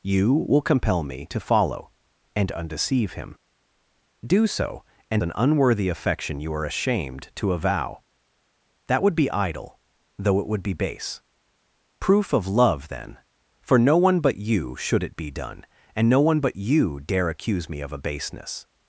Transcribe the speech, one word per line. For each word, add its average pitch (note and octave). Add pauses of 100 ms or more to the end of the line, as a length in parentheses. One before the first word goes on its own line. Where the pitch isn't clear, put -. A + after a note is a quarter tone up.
"You G2
will D3
compel G#2+
me C#2
to -
follow, F#2+ (440)
and G2+
undeceive F2
him." - (880)
"Do G#3
so, - (280)
and G#2+
an E2+
unworthy B2
affection D#2+
you D#2
are D#2
ashamed D2+
to F#2+
avow." E2 (840)
"That B2
would F#3
be D3
idle, E2+ (380)
though G2
it -
would G2+
be F#2+
base." - (800)
"Proof G3
of F#2+
love, F#2+
then! A1+ (420)
For B2+
no C3+
one F3+
but C#3
you G2
should G2
it -
be D2+
done, A1+ (300)
and A2+
no B2+
one D#3
but C3+
you G2+
dare F2+
accuse F2
me D2
of C#2+
a C#2+
baseness." - (240)